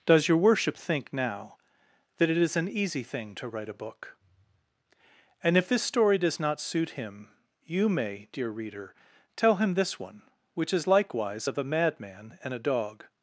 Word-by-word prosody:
Does 160 -2 +7
your 165 - +6
worship 215 +5 +4
think 155 -7 -4
now, 125 -6 -4 0.6
that 170 - +4
it 160 - +1
is 170 0 +2
an 165 +1 +1
easy 190 - -2
thing 110 -4 -9
to 125 - -8
write 110 -2 -8
a - - -8
book? 110 +2 -13 1.3
And 170 +1 +4
if 185 0 +4
this 245 -2 +2
story 215 -7 +4
does 175 -4 0
not 150 -1 -1
suit 165 -1 -2
him, 105 0 -11 0.3
you 185 +6 0
may, 105 - -3
dear 125 -4 -4
reader, 105 -3 -10 0.4
tell 225 -2 +5
him 205 -3 +1
this 195 0 0
one, 210 +1 -13 0.3
which 165 +2 -2
is 180 -3 0
likewise 120 - +2
of 140 - -3
a 140 - -1
madman 135 - -3
and 130 -1 -5
a 120 - -8
dog. 115 -5 -3
155 Hz, 180 wpm, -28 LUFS, 110-180 Hz, 1.3 s, Does